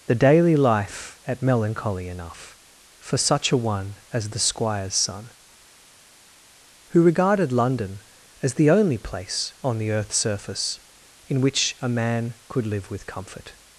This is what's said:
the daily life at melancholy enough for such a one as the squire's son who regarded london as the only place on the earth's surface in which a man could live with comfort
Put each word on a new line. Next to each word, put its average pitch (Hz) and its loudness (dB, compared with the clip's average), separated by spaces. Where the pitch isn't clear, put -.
the 127 4
daily 160 6
life 113 0
at 127 -4
melancholy 110 0
enough 87 -14
for - -4
such - 0
a 147 2
one 101 -2
as 107 -4
the 107 -8
squire's 101 -2
son 104 -4
who 170 4
regarded 180 4
london 117 0
as 135 -2
the 151 4
only 180 4
place - -8
on 117 -2
the 110 -2
earth's 107 -2
surface - -4
in 135 0
which - 0
a 127 -4
man 117 -2
could 117 -4
live 104 -6
with 98 -10
comfort - -14